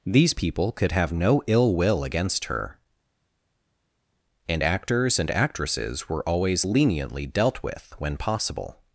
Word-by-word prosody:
These 150 +4 +5
people 85 - -2
could 90 - -1
have 85 -2 +1
no 100 +13 +3
ill 115 -1 +4
will 90 -3 +2
against 85 +8 -1
her, - - -6 1.7
and 80 -2 -1
actors 120 +9 +2
and 80 -1 -1
actresses - - -2
were - - -4
always 90 +1 +1
leniently 80 - 0
dealt 65 - 0
with - - -10
when 75 0 -5
possible. - - -4
90 Hz, 135 wpm, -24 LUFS, 80-115 Hz, 1.7 s, These